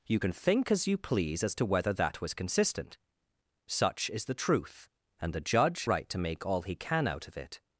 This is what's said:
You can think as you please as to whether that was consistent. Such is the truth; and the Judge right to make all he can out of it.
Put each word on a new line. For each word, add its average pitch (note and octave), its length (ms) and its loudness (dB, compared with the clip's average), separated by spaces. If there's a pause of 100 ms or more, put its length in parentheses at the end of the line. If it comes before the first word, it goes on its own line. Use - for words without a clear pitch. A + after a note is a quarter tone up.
You A2 140 2
can F#2+ 160 0
think A3+ 380 2
as G3 160 2
you G3 100 2
please E2+ 460 0
as G#2+ 120 -2
to B2+ 100 0
whether G2 280 2
that F2 280 0
was E2 120 -4
consistent. - 640 -2 (680)
Such - 420 -2
is G#2+ 180 -4
the - 140 -4
truth; - 480 0 (320)
and E2 120 -2
the D#2 140 -4
Judge D3 400 2
right F2 260 0
to - 80 -4
make E2+ 280 -2
all F#2+ 160 2
he F2+ 140 -4
can D#3+ 320 0
out D2+ 180 -4
of - 100 -16
it. C#2 240 -12 (200)